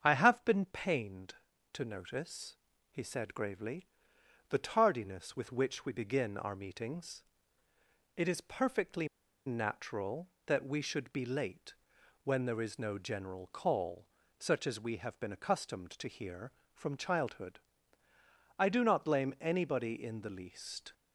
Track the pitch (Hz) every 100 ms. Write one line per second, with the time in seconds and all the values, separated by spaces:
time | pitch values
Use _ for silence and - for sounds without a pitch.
0 | 147 135 214 240 - 202 190 - 196 143
1 | 104 95 92 - _ _ _ - 120 98
2 | 90 131 165 - - - _ _ _ -
3 | 117 131 104 - 104 98 107 156 _ _
4 | _ _ _ _ _ 143 - - 220 127
5 | 98 95 - - 117 123 131 - 139 113
6 | 104 135 113 101 101 98 98 - 117 170
7 | - - _ _ _ _ _ _ _ _
8 | _ - 170 170 - - 262 - 185 -
9 | 156 _ _ _ 135 117 104 - - 110
10 | 98 131 180 _ - 143 131 147 139 156
11 | 127 - 101 135 110 - - - _ _
12 | - _ - 131 123 113 110 - 107 101
13 | 92 104 95 92 90 - 185 123 87 90
14 | - _ _ _ - 156 143 107 113 110
15 | 120 - 107 101 - 190 - 98 90 -
16 | 123 - 98 87 120 _ _ _ 151 143
17 | - 175 123 - 90 - _ _ _ _
18 | _ _ _ _ _ - 196 233 233 165
19 | 156 143 135 - 165 180 165 131 117 113
20 | 120 110 104 92 90 - - - - -
21 | _